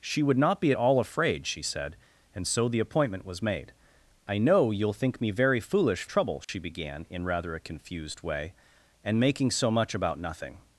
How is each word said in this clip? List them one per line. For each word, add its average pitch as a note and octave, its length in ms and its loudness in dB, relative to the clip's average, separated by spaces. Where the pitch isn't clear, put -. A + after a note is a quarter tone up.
she - 220 0
would C#3 140 4
not D#3 220 4
be D3+ 120 4
at B2+ 80 4
all B2 240 6
afraid," A2 440 -2
she - 160 -6
said: D2 360 -6
and F#2 140 -6
so A#2 220 0
the A#2 100 0
appointment G#2+ 460 0
was F#2 180 -8
made. F#2+ 300 -2
"I G2+ 100 0
know C#3 320 4
you'll G#2 220 0
think B2+ 280 -2
me G#2+ 120 0
very B2+ 260 2
foolish B2+ 460 0
trouble," G2 380 -2
she - 180 -8
began, D#2+ 500 -8
in F2+ 140 -6
rather E2+ 320 -2
a D#2 100 -12
confused D#2 560 -10
way, D2+ 320 -6
"and G#2+ 160 0
making C3+ 340 2
so A#2 200 0
much A2+ 220 2
about E2+ 260 -2
nothing." D#2+ 400 -10